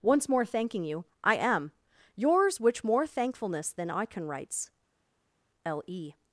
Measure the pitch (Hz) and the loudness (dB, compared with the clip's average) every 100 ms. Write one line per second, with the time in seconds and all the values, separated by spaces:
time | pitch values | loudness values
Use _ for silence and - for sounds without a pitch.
0 | 202 285 - 254 233 226 226 208 160 156 | 6 4 4 0 2 -2 -2 -4 -4 -6
1 | 175 _ - 226 240 190 147 _ _ _ | -10 _ 2 2 2 0 -2 _ _ _
2 | _ - 269 359 392 - 226 240 220 226 | _ 0 4 4 4 4 2 2 0 2
3 | 311 - 247 247 208 160 156 - 170 165 | 0 -2 -4 -4 -4 -4 -6 -6 -6 -4
4 | 220 196 156 139 - - - _ _ _ | -6 -8 -8 -8 -8 -8 -8 _ _ _
5 | _ _ _ _ _ _ 165 151 - 180 | _ _ _ _ _ _ -6 -6 -6 -10
6 | 151 - _ | -10 -14 _